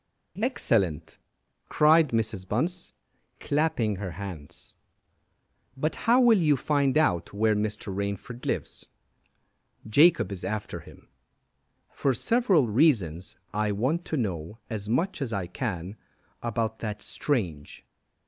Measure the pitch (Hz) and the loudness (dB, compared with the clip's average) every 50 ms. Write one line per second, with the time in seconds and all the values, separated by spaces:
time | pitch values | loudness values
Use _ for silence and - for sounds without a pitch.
0 | _ _ _ _ _ _ _ 185 214 269 254 - - - 131 104 95 85 76 78 | _ _ _ _ _ _ _ -4 -4 -4 -2 -4 0 2 2 2 2 0 -4 -8
1 | _ - - _ _ _ _ _ _ _ _ _ _ _ - - 151 151 160 170 | _ -16 -20 _ _ _ _ _ _ _ _ _ _ _ -2 2 4 4 6 4
2 | 160 131 117 113 110 - - 95 95 _ 107 113 151 180 - - - - _ _ | 4 2 0 0 0 -2 -6 -10 -6 _ -2 0 0 -2 -4 -8 -12 -14 _ _
3 | _ _ _ _ _ _ _ _ - - 143 147 156 160 - - 113 107 101 90 | _ _ _ _ _ _ _ _ -8 -2 0 0 0 0 0 -2 -2 -2 -2 -2
4 | 104 92 80 90 101 98 87 76 71 71 - - - - _ _ _ _ _ _ | -4 -6 -6 -6 -6 -6 -6 -8 -12 -14 -14 -16 -16 -16 _ _ _ _ _ _
5 | _ _ _ _ _ _ _ _ _ _ _ _ _ _ _ 131 139 165 - - | _ _ _ _ _ _ _ _ _ _ _ _ _ _ _ -4 -2 -2 -2 -2
6 | - - 240 262 247 240 226 190 165 151 143 123 - - 151 143 139 139 127 151 | 0 2 4 4 6 4 4 4 4 2 2 2 2 0 2 4 4 4 4 4
7 | 156 117 92 87 - - - 101 110 110 107 104 107 104 - - - 101 92 98 | 2 2 2 -2 -6 -8 -2 2 4 4 4 4 2 0 -2 -4 -6 -4 -2 0
8 | 101 101 101 - - - 120 123 - 139 107 82 76 - - - - _ _ _ | 0 0 -2 -4 -6 -10 -10 0 2 2 2 2 -2 -8 -14 -14 -14 _ _ _
9 | _ _ _ _ _ _ _ _ _ _ _ _ _ _ _ _ _ 110 104 139 | _ _ _ _ _ _ _ _ _ _ _ _ _ _ _ _ _ -2 4 6
10 | 160 180 175 - 107 92 101 90 95 95 107 107 - - - 85 - 78 73 - | 6 6 4 2 -4 -4 -4 -6 -4 -2 -4 -4 -4 -6 -10 -8 -8 -10 -16 -16
11 | - _ _ _ _ _ _ _ _ _ _ _ _ _ _ _ _ _ _ - | -20 _ _ _ _ _ _ _ _ _ _ _ _ _ _ _ _ _ _ 0
12 | - 139 123 - - - 226 247 240 - 190 156 127 113 101 117 160 165 131 104 | 0 0 0 0 0 0 0 0 2 4 4 4 4 2 4 4 6 6 4 2
13 | 95 78 78 85 90 - - _ _ _ - 104 107 107 101 101 113 139 160 170 | -2 -6 -6 -8 -10 -12 -16 _ _ _ -4 -2 0 0 0 0 0 0 0 -2
14 | 175 - 160 143 113 98 90 80 78 85 110 - _ _ 117 107 101 107 113 143 | -4 -4 -2 -2 0 -2 -2 -4 -6 -10 -12 -14 _ _ -6 -6 -2 0 0 0
15 | 185 185 - - 139 113 113 98 90 87 _ - 131 113 92 85 82 95 107 _ | 0 -2 -4 -6 -4 -4 -2 -4 -4 -6 _ -4 -4 -4 -2 -4 -6 -8 -10 _
16 | _ _ _ _ _ _ _ _ - 117 113 120 113 107 _ _ - 107 101 - | _ _ _ _ _ _ _ _ -8 -4 -2 -2 -2 -2 _ _ -6 -6 -6 -6
17 | - - - - - - 143 123 98 85 78 73 73 - - - _ _ _ _ | -8 -10 -10 -6 0 0 0 0 0 -4 -8 -12 -14 -16 -18 -18 _ _ _ _
18 | _ _ _ _ _ | _ _ _ _ _